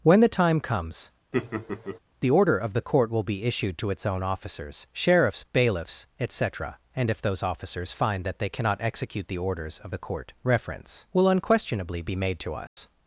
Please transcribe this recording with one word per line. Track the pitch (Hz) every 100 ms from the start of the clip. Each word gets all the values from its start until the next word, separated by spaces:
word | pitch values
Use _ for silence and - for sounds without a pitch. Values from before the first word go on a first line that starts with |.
When | 156 196
the | 226
time | - 175 160
comes, | - 107 82 - - _ _ 127 123 110 - 101 98 92 _ _
the | 127
order | 156 185 101
of | 107
the | 95
Court | - 143 113
will | 117
be | 104 98
issued | 117 - 104 85
to | 104
its | 95 110
own | 92
officers, | 92 95 - - 73 - -
sheriffs, | - - 180 120 - -
bailiffs, | 131 120 90 80 - - _
et | 123
cetera, | - 110 - - - _
and | - 117
if | 107
those | 107 95
officers | 92 87 98 87 87
find | - 117 98
that | 92 -
they | 101
cannot | - 117 101
execute | 113 - - 110 -
the | 90
orders | 95 85 80 -
of | 95
the | 92
Court, | - 85 - -
reference | 123 120 - - - - -
will | 180 190
unquestionably | 185 - 226 - 107 87 87
be | 82
made | 92 95 87
to | 87
us. | 76 - - - _